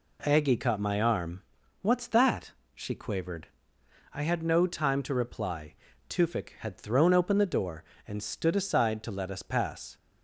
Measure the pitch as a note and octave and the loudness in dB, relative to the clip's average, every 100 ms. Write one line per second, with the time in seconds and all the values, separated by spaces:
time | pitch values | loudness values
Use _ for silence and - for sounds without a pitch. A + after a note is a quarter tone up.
0 | _ _ D3 D3+ C#3+ A#2+ B2+ G#2 G2+ G2+ | _ _ 2 2 4 2 2 0 0 2
1 | A2+ G2+ E2+ F2+ _ _ _ _ F#3+ A#3+ | 2 2 -2 -8 _ _ _ _ 0 0
2 | - A3+ C4 - - _ _ - - A2 | 2 2 2 0 -10 _ _ -16 -8 -6
3 | - G2 F2+ E2+ - _ _ _ _ _ | -2 -4 -2 -8 -10 _ _ _ _ _
4 | _ D3 D3+ E3+ E3 E3 F3+ - D3 C#3 | _ -6 -2 0 2 2 2 0 0 0
5 | C3+ B2+ A#2+ - G2 E2 D#2 _ - _ | 0 -2 -2 -4 -4 -4 -10 _ -20 _
6 | _ - E3+ G#2+ - - A2 F#2 G#2 B2 | _ 0 0 0 -6 -8 -8 -8 0 4
7 | F3 F3+ F3 G3+ G3 C3+ F2+ D#2+ - - | 6 4 4 2 2 0 -2 -6 -14 -20
8 | - G#2 - - E3 F#3+ - D3 A2+ A2 | -8 -8 -6 -2 0 0 0 0 2 0
9 | A#2 G2 F#2 F#2+ - B2+ F2+ D2 - - | -4 -6 -4 -6 -4 -2 -2 -6 -16 -18
10 | _ _ | _ _